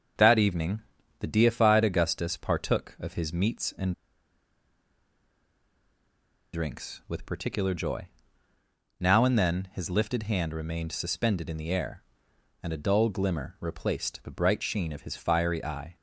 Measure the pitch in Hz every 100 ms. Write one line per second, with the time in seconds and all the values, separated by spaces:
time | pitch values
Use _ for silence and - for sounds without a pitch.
0 | _ - 110 113 104 87 82 110 - _
1 | _ _ - 107 117 - 110 107 107 90
2 | 82 - 85 - - 85 - 117 - -
3 | 85 - 80 85 101 - - - 95 87
4 | _ _ _ _ _ _ _ _ _ _
5 | _ _ _ _ _ _ _ _ _ _
6 | _ _ _ _ _ 82 78 - - -
7 | - 82 - 87 123 110 95 90 82 57
8 | 95 _ _ _ _ _ _ _ _ _
9 | 90 104 127 120 90 87 92 - 82 95
10 | 110 123 104 98 82 80 80 82 82 -
11 | - - 113 92 82 80 78 92 62 -
12 | _ _ _ _ _ _ 87 78 98 101
13 | 113 98 95 80 65 - 85 - 107 76
14 | - - - 69 92 104 - 107 82 73
15 | 78 - - 82 85 85 78 71 73 -